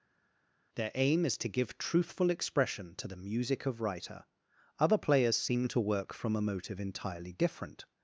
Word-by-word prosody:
Their 110 -1 -2
aim 145 +6 +4
is 120 -7 +1
to 115 - -2
give 110 -3 -2
truthful 175 +1 +2
expression 115 - 0
to - - -6
the 95 - -11
music 120 +9 -2
of 120 -4 -2
writer. 100 -5 -5 0.6
Other 215 - +6
players 135 - +4
seem 125 0 +1
to 120 - +1
work 100 -3 -1
from 110 -2 -1
a 105 - -1
motive 100 -1 -3
entirely 95 -3 -6
different. 90 - -3
115 Hz, 165 wpm, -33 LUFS, 100-135 Hz, 0.6 s, Other